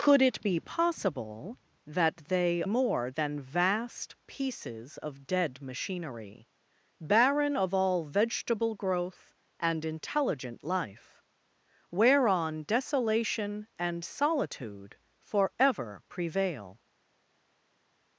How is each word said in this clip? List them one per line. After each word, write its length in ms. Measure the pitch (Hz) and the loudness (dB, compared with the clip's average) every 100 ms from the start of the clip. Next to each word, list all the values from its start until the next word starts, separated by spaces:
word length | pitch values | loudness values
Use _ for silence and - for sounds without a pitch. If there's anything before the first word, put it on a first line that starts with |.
Could 220 | - 277 | 6 6
it 180 | 262 - | 6 2
be 180 | 208 170 | 0 0
possible 960 | - - 339 - 180 135 107 107 147 170 _ _ | -2 0 0 0 -2 -2 -8 -8 -10 -12 _ _
that 380 | - 156 165 - | -6 2 2 0
they 400 | 151 180 175 175 175 | -2 0 2 0 0
more 420 | 233 254 143 123 | 0 2 0 -2
than 300 | 131 147 147 | -2 -2 -4
vast 760 | 131 165 185 208 240 - - - - | -4 0 0 0 -4 -12 -16 -16 -20
pieces 720 | - 269 - 131 113 127 - | -6 -6 -4 -8 -8 -12 -10
of 280 | 151 139 135 | -10 -10 -4
dead 340 | 185 160 139 | 0 0 -4
machinery, 880 | 135 127 - 180 165 117 104 104 - _ _ _ _ _ | -10 -8 -6 -6 -6 -8 -10 -14 -20 _ _ _ _ _
barren 560 | 151 208 262 285 294 285 | 2 4 6 4 2 2
of 180 | 185 | 2
all 300 | 190 190 180 | 2 2 2
vegetable 720 | 151 170 233 - - 214 226 | 0 0 2 -2 -2 0 0
growth 580 | 214 190 180 180 - - _ _ _ | 0 0 0 -2 -8 -20 _ _ _
and 280 | 165 165 160 | 0 0 -2
intelligent 760 | 156 - 302 262 139 127 117 | -6 -2 0 0 -2 -6 -8
life, 600 | 147 185 120 101 - _ _ _ _ _ _ _ _ | -4 -2 -2 -10 -20 _ _ _ _ _ _ _ _
whereon 720 | 175 233 277 240 185 160 156 | 4 6 6 4 4 2 -4
desolation 1040 | 151 226 - 269 226 220 226 - 208 208 214 - | 0 0 2 0 2 2 0 -4 -4 -6 -10 -6
and 260 | 175 170 | -4 -4
solitude 960 | - - 294 320 170 - 117 101 98 - _ _ | -8 -2 0 2 -2 -4 -10 -10 -16 -20 _ _
forever 840 | _ 202 196 - 269 214 113 101 _ | _ 0 0 4 2 2 -6 -10 _
prevail? 720 | - 170 170 190 135 95 101 _ _ _ _ _ _ _ _ _ _ _ _ _ | -6 -2 0 -2 -4 -10 -18 _ _ _ _ _ _ _ _ _ _ _ _ _